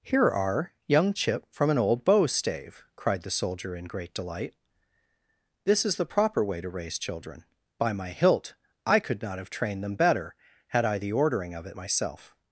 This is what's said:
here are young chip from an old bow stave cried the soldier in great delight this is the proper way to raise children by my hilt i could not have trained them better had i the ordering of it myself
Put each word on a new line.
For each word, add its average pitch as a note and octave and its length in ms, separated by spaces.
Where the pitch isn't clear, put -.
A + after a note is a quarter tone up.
here C4 260
are G2 440
young F3 260
chip - 380
from D3 180
an D3 80
old A#2 260
bow G3 240
stave - 560
cried F#2+ 260
the F#2+ 100
soldier F#2 440
in F2 100
great F2 280
delight F2+ 420
this G#3 220
is G3+ 100
the F#3+ 100
proper G#3 380
way F#2+ 180
to F#2 80
raise E2+ 280
children E2 480
by A#2 160
my F#2+ 160
hilt D3+ 460
i G#3+ 140
could A2 220
not G2 160
have F#2+ 120
trained G2+ 340
them G2+ 120
better A2+ 400
had A#2+ 180
i G#2 120
the G2+ 160
ordering A2+ 400
of E2+ 120
it F#2 120
myself - 600